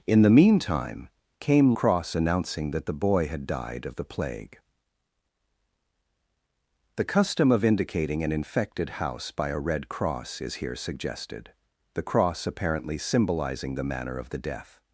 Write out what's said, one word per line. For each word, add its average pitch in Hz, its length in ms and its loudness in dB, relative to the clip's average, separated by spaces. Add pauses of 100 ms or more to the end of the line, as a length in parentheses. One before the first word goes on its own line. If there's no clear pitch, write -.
In 110 160 8
the 107 60 8
meantime, 85 800 4 (300)
came 139 380 4
cross 95 440 0
announcing 82 560 0
that 78 160 -4
the 85 60 -4
boy 87 360 0
had 71 180 -8
died 62 380 -6
of 64 100 -8
the 71 100 -8
plague. 60 540 -8 (2500)
The 110 80 0
custom 170 460 2
of 110 140 4
indicating 82 580 0
an 78 80 -2
infected 78 600 -4 (100)
house 65 300 -6
by 73 180 -4
a 73 100 -4
red 73 300 -4
cross 69 520 -6
is 62 140 -8
here 62 220 -8
suggested, - 760 -10 (440)
the - 80 -4
cross 90 440 0
apparently 78 520 -4
symbolizing 73 760 0
the 67 80 -4
manner 64 340 -6
of 64 120 -10
the 76 100 -8
death. 67 420 -10 (120)